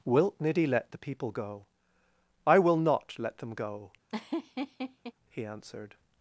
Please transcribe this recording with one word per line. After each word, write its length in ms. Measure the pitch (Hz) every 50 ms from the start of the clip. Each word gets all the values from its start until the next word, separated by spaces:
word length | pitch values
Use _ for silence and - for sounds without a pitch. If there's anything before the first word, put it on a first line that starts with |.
| _
Wilt 320 | 135 120 139 180 202 - _
niddy 260 | 151 156 156 170 165
let 280 | 143 127 117 - _ -
the 40 |
people 320 | - - 143 135 _ 139 117 101
go?" 320 | 127 107 101 104 104 101 _ _ _ _ _ _ _ _ _ _ _ _ _ _ _ _
"I 100 | 147 160
will 200 | 196 175 175 170
not 420 | 160 160 160 139 - - - - -
let 200 | 113 110 - -
them 140 | - 117 110
go," 380 | - 113 104 104 104 104 - _ _ _ _ - 214 - - - 339 - - _ 254 285 - _ _ 254 262 _ _ _ 240 _ _ _
he 200 | _ _ - 113
answered. 480 | 107 107 110 - - - 113 107 104 - _ _ _ _ _